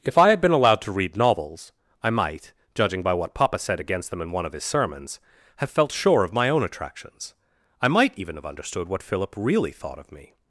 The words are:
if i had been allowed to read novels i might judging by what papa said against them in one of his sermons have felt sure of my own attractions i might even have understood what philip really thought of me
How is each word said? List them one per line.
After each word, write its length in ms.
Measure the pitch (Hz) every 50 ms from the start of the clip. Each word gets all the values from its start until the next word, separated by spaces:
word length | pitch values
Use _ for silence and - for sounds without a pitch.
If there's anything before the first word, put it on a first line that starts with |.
| _
if 140 | 139 -
i 120 | 165 175 202
had 120 | 220 185
been 100 | 165 175
allowed 300 | 165 143 127 113 110 107
to 100 | - 107
read 240 | 95 98 95 87 87
novels 580 | 101 120 123 107 85 76 73 82 85 - - _ _ _ _ _ _
i 80 | - 113
might 440 | 113 113 95 80 80 78 - - _ _ _ _ _
judging 300 | - 110 95 92 92 90
by 100 | 92 90
what 220 | 87 85 - _
papa 240 | - 139 - - 87
said 200 | - - 95 85
against 300 | 80 - 95 90 87 -
them 100 | - 87
in 120 | 82 85
one 160 | 87 90 85
of 60 | 78 73
his 100 | 73 -
sermons 560 | - - 147 127 87 71 71 71 - - - _ _ _ _ _ _ _
have 120 | - 190 -
felt 220 | - - 151 143
sure 320 | - - - 196 175 120 95
of 100 | 82 104
my 160 | 120 123 131
own 140 | 151 156 110
attractions 720 | 85 - - - 69 _ - - - _ _ - - _ _ _ _ _ _ _ _ _ _ -
i 40 |
might 300 | 127 160 214 269 277 -
even 180 | - 92 82 78
have 120 | 76 71
understood 400 | 78 65 - - - - 95 87
what 160 | 87 95 95 -
philip 320 | - 104 92 98 - -
really 340 | 104 104 127 190 220 113 73
thought 280 | 67 - - 71 65 69
of 120 | 69 _
me 220 | 76 71 71 _ _ _ _ _